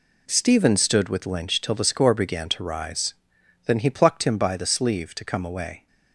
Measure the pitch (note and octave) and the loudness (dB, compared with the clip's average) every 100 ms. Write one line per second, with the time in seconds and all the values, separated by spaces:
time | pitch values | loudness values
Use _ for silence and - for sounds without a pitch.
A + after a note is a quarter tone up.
0 | _ _ - - - A#3+ D#3 G2+ - G#2+ | _ _ -4 0 4 4 6 4 4 2
1 | F#2+ F#2+ G2 F#2 E2+ - - G#2+ G#2 - | 2 -4 -4 -6 -4 -4 -4 -2 -2 4
2 | C3 G#2+ F#2+ F2 D#2+ - F2+ D#2+ D#2 D#2+ | 4 4 -2 -4 -6 -6 -6 -6 -8 -6
3 | - _ _ _ _ _ - A2+ C3 - | -8 _ _ _ _ _ -2 0 0 4
4 | E3 - D3 G#2+ G2 F#2 - - B2 G2 | 2 4 -2 0 -2 -2 -4 -2 -2 -2
5 | D#2+ - - G2+ F2 F2+ E2 D#2+ _ _ | -6 -12 -6 -6 -6 -8 -10 -12 _ _
6 | _ | _